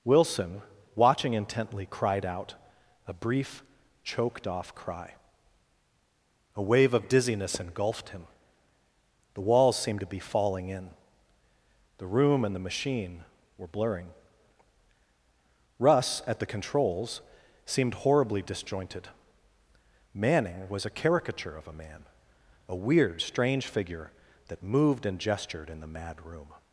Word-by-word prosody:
Wilson, 105 - +4 0.3
watching 120 +2 +5
intently, 105 -2 -5
cried 95 +1 -1
out, 90 -1 -7 0.5
a - - -8
brief, 120 +9 -3 0.4
choked 120 -2 -3
off 90 -2 -6
cry. - - -11 1.4
A - - -5
wave 125 +5 +6
of 105 -5 +1
dizziness 120 -7 +2
engulfed 100 +5 -4
him. 95 -4 -14 1.1
The 100 - -8
walls 120 +3 +6
seemed 110 -5 -2
to 100 - -7
be 100 - -9
falling 95 0 -2
in. 95 -1 -10 1.1
The 95 - -11
room 135 +5 +4
and 100 -2 -2
the 95 0 -7
machine 90 - -4 0.3
were 90 - -13
blurring. 100 -2 -4 1.7
Russ, - - +5
at - - -2
the - - -4
controls, - - -2 0.4
seemed 130 -3 0
horribly 135 -8 +3
disjointed. 95 +1 -8 1.1
Manning 100 - +1
was 100 -1 -5
a 105 - -5
caricature 155 - -1
of 80 - -16
a 80 - -15
man, 80 -1 -17 0.6
a 90 - -7
weird, 95 - +3
strange 130 +6 0
figure 90 -10 -6 0.3
that 90 - -13
moved 135 +5 +3
and 95 -3 -3
gestured 85 -6 -4
in 80 -1 -13
the 75 - -15
mad 80 0 -12
room. 80 -3 -16
100 Hz, 125 wpm, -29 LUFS, 90-120 Hz, 1.7 s, wave